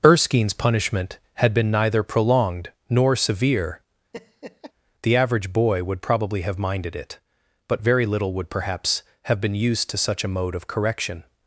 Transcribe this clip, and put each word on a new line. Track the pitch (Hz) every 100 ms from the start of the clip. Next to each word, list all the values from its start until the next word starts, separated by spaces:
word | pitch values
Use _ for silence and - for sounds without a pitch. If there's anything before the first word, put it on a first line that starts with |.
Erskine's | 151 165 - 127 107
punishment | - 120 113 - 101 92 - _
had | - 120
been | 107 110
neither | 107 110 110
prolonged | 104 117 110 127 101 87 87 _ _
nor | 117 131 127
severe. | - 98 131 117 82 85 _ _ _ 233 _ _ - _ - _ _ _
The | 113 120
average | 127 117 95
boy | 98 117 92
would | 90 95
probably | - 113 104 101
have | 87 92
minded | 95 98 87
it | 82 - - _ _ _ _ -
but | 104
very | 110 127 113
little; | 104 98
would | 92 87
perhaps | 98 98 90 - - _ _
have | - 107
been | 104
used | 101 120 117 -
to | -
such | - 104
a | 101
mode | 92 92
of | 87 -
correction. | - 104 113 - 87 - _